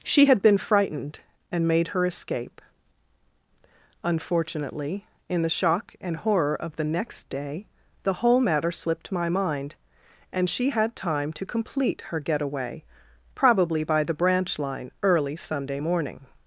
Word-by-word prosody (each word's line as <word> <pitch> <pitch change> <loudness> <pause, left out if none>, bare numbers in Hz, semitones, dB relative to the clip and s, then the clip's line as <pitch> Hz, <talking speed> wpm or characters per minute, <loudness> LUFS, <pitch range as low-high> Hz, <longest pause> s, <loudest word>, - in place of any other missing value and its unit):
She 285 -1 +7
had 265 -7 +6
been 205 -2 +7
frightened 190 -8 0 0.3
and 170 -1 +1
made 165 0 +3
her 180 -1 +1
escape. 125 -8 -5 1.4
Unfortunately, 165 +1 -2 0.2
in 175 -2 0
the 165 - +1
shock 170 +3 +1
and 170 -3 -4
horror 165 -7 +2
of 155 - -7
the 155 - -1
next 170 +9 -4
day 145 +8 -6 0.4
the 195 -1 +2
whole 240 +5 +4
matter 170 - +2
slipped 165 +1 -4
my 175 -2 -1
mind 155 -6 -1 0.6
and 180 -1 +1
she 255 +7 +1
had 225 -3 +1
time 150 -4 -2
to 195 - -6
complete 240 +4 -2
her 160 - -2
getaway, 145 -2 -3 0.5
probably 180 - +4
by 155 -1 +2
the 165 - -1
branch 185 0 +1
line 135 -3 -5
early 155 -6 +3
Sunday 140 -4 -4
morning." 155 -2 -2
170 Hz, 145 wpm, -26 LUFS, 150-190 Hz, 1.4 s, She